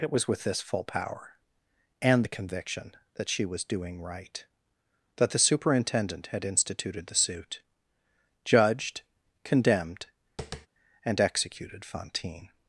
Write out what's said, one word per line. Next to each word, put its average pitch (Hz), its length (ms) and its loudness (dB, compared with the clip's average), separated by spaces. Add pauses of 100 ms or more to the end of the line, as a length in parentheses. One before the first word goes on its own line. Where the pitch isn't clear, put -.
It 156 100 -4
was 127 160 2
with - 160 -2
this 98 180 -2
full - 220 -2
power, - 500 -8 (680)
and 127 220 6
the 110 80 0
conviction 92 680 -8 (200)
that - 140 -4
she 104 180 -2
was 87 180 -6
doing 90 340 -6
right, 87 460 -12 (720)
that 120 140 4
the - 80 -2
superintendent 117 920 2
had 101 160 -6
instituted 95 640 -2
the - 80 -16
suit, - 480 -4 (800)
judged, 113 600 4 (400)
condemned, 101 640 2 (960)
and 107 160 2
executed - 640 -2
Fantine. 87 640 -10 (200)